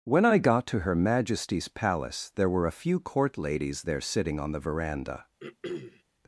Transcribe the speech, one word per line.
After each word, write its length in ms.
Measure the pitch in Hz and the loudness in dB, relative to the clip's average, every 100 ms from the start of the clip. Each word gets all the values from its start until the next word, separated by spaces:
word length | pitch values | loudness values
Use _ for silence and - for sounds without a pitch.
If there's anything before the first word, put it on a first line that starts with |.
When 220 | - 151 | 2 4
I 140 | 233 214 | 6 6
got 260 | 135 117 - | 6 4 2
to 120 | 113 | -2
Her 160 | 90 | 2
Majesty's 720 | 85 98 123 117 107 - 90 - | 4 4 2 0 -4 -2 -4 -4
Palace 640 | - 107 85 62 - - | -2 0 0 -4 -10 -10
there 160 | - 95 | 0 2
were 160 | 90 | 2
a 60 | 85 | 0
few 280 | - 165 180 | -2 -2 -2
Court 380 | - 135 135 - | -2 0 0 -2
ladies 460 | 73 76 71 69 | -2 -2 -2 -4
there 180 | 85 71 | -4 -4
sitting 380 | - 113 80 73 | -2 -2 -2 -2
on 120 | 73 | -4
the 80 | 76 | -4
veranda. 680 | 76 78 80 71 67 65 - _ - _ - - - _ _ _ | -4 -4 -2 -4 -6 -10 -16 _ -18 _ -10 -10 -12 _ _ _